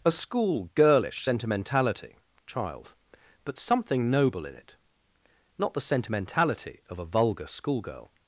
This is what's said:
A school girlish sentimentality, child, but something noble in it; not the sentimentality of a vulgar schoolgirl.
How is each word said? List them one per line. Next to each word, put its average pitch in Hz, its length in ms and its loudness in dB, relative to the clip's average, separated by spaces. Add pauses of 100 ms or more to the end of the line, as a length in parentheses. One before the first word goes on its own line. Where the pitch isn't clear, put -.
A 175 60 6
school 165 640 -2
girlish 147 540 4
sentimentality, 113 960 -2 (280)
child, 80 460 -8 (540)
but 143 120 -8
something 135 540 0
noble 131 340 2
in 67 120 -12
it; - 180 -20 (800)
not - 180 -2
the 139 60 -2
sentimentality 120 1000 -2 (100)
of 87 80 -8
a 90 60 -8
vulgar 104 420 0
schoolgirl. 82 640 -8 (180)